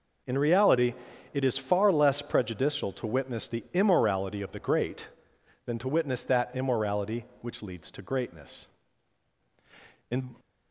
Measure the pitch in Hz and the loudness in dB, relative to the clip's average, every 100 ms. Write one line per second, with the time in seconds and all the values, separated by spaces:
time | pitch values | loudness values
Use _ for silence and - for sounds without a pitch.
0 | _ _ - 131 147 180 208 123 123 123 | _ _ -4 0 4 4 6 6 4 0
1 | - - - 139 131 - - 180 202 156 | -16 -20 -6 0 0 0 0 4 4 6
2 | 143 135 - 143 120 104 139 - 104 - | 4 2 0 0 0 0 -2 0 -6 -4
3 | 110 123 131 117 - 117 - 180 208 160 | -2 -2 -2 -6 -4 -6 -4 0 4 4
4 | 110 95 98 101 98 104 - 156 87 - | 4 2 -2 -4 -6 -6 -2 0 0 -6
5 | - - _ _ _ _ - 117 131 156 | -16 -20 _ _ _ _ -6 -4 0 -2
6 | 147 123 - 127 120 127 135 120 104 104 | 0 -4 2 2 2 -2 0 0 0 0
7 | 101 117 117 - 120 - 98 90 - - | -2 -6 -8 -12 -10 -8 -10 -10 -12 -14
8 | 95 131 123 82 71 - - _ _ _ | -4 -2 -2 -8 -12 -12 -14 _ _ _
9 | _ _ _ _ _ _ _ - - _ | _ _ _ _ _ _ _ -20 -20 _
10 | _ 127 127 - _ _ _ | _ -4 -4 -14 _ _ _